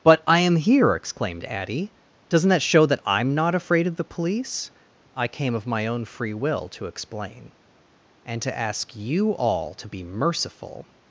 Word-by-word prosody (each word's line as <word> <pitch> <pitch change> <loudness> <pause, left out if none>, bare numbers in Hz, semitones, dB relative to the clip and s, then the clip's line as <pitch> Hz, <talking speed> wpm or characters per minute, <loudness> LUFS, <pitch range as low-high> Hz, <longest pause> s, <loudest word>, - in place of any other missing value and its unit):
"But 160 0 +8
I 165 +1 +7
am 175 0 +5
here!" 235 - +5
exclaimed 85 -1 -6
Addie. 130 - -5 0.4
"Doesn't 175 +3 +4
that 185 -5 +5
show 155 +3 +7
that 140 -3 +1
I'm 130 +4 +2
not 165 +3 +2
afraid 175 -1 +2
of 170 -2 -4
the 170 - -2
police. 190 +11 -4 0.4
I - - -1
came 135 -5 -3
of 115 -2 -4
my 110 -3 -2
own 115 +1 -3
free 110 +1 -7
will 105 - -3
to - - -11
explain. - - -10 0.7
And 115 0 -7
to - - -4
ask 115 +2 -4
you 160 - 0
all 120 - -1
to - - -13
be 95 -3 -11
merciful." 110 - -4
150 Hz, 180 wpm, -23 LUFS, 115-170 Hz, 0.7 s, But